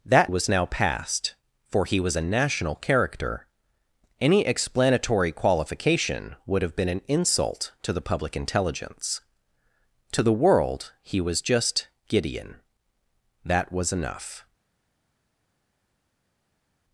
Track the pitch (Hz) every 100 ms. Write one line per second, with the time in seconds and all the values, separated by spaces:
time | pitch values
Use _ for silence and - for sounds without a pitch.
0 | - 127 180 90 - 95 90 - 95 60
1 | - - - - _ _ _ 104 - 98
2 | 90 80 82 110 143 - 85 73 - 131
3 | 98 - 62 57 - _ _ _ _ _
4 | _ _ 131 196 123 117 - 123 131 123
5 | - 107 87 - 104 85 78 - 160 165
6 | - 60 50 - - 95 87 90 90 90
7 | - 147 175 - 62 - - _ - 87
8 | - 82 78 73 69 104 90 67 - -
9 | - - _ _ _ _ _ _ _ _
10 | _ - 113 110 175 131 67 67 - _
11 | - 98 87 85 - 120 - - - _
12 | _ 107 80 60 50 - _ _ _ _
13 | _ _ _ _ - 87 - 90 87 92
14 | 67 - - - _ _ _ _ _ _
15 | _ _ _ _ _ _ _ _ _ _
16 | _ _ _ _ _ _ _ _ _